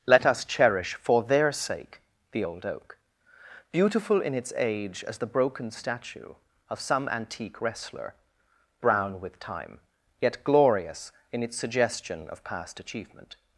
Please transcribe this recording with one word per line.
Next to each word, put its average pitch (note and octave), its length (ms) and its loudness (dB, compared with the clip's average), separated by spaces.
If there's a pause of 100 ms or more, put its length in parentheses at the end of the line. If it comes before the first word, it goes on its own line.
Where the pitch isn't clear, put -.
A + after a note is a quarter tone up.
Let B2+ 180 8
us C3 200 2
cherish G#2 500 2
for A#2+ 260 2
their C#3 300 2
sake - 500 -10 (300)
the A2 120 -4
old F2 240 -6
oak, - 320 -10 (760)
beautiful G3+ 480 2
in C#3 120 -2
its B2+ 220 -6
age G#2 500 -2
as A2 120 -10
the A#2 100 -4
broken C3 440 0
statue - 640 -10 (340)
of G#2+ 100 -6
some C3+ 300 -2
antique A2 520 -6
wrestler, - 540 -8 (640)
brown G2 400 2
with F2+ 200 -12
time, C#2+ 400 -10 (420)
yet B2 240 0
glorious A#2+ 680 4 (220)
in A#2+ 100 -2
its A#2 140 -8
suggestion A#2 720 -2
of - 160 -14
past F2 340 -10
achievement. - 560 -14 (220)